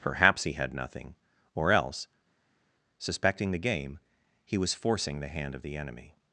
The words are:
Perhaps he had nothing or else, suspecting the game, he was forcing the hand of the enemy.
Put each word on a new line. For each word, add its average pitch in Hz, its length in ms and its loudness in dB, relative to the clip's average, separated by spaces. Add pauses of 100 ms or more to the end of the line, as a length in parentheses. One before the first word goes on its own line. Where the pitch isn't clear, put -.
Perhaps 87 420 6
he 78 100 -2
had 67 200 -2
nothing 64 420 -10 (380)
or 80 200 4
else, 73 340 2 (880)
suspecting 98 540 0
the 90 80 0
game, 80 400 -4 (440)
he - 140 -4
was 92 160 2
forcing 95 480 -2
the 71 80 -6
hand 73 260 -6
of 67 80 -12
the 73 140 -8
enemy. 71 400 -10 (180)